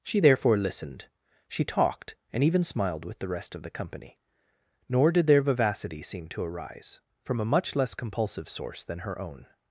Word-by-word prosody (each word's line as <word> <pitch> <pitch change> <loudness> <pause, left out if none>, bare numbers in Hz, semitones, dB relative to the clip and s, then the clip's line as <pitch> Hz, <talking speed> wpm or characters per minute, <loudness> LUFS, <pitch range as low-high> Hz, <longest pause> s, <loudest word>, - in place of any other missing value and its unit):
She 210 - 0
therefore 130 - +7
listened, 90 -9 -4 0.4
she - - -1
talked, - - 0 0.2
and 125 - +1
even 175 +4 +4
smiled 95 - -2
with 85 - -10
the 95 - -5
rest 90 -1 -6
of - - -11
the - - -9
company, - - -10 0.7
nor 130 +6 +5
did 170 -2 +3
their 145 -1 +9
vivacity 110 - 0
seem 85 0 -8
to - - -5
arise, 85 0 -9 0.2
from 125 -2 -2
a 110 - -1
much 165 +11 +2
less 135 -3 +1
compulsive 110 -4 -4
source - - -8
than 85 - -8
her 95 -1 -7
own. 85 -9 -10
110 Hz, 185 wpm, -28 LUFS, 90-140 Hz, 0.7 s, their